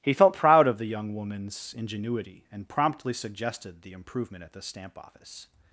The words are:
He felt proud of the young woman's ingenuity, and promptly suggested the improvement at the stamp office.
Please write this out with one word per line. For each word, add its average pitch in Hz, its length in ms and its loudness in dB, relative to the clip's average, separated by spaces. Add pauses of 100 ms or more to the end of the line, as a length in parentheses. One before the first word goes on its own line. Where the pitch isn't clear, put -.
He 143 120 2
felt 190 220 8
proud 156 320 8
of 110 120 0
the 113 80 -4
young 107 260 -6
woman's 104 640 -8
ingenuity, 107 720 -6
and 101 180 -12
promptly 147 420 0
suggested 104 720 -8
the 92 100 -16
improvement 92 540 -8
at 80 80 -20
the 95 100 -16
stamp 95 340 -14
office. - 520 -20 (240)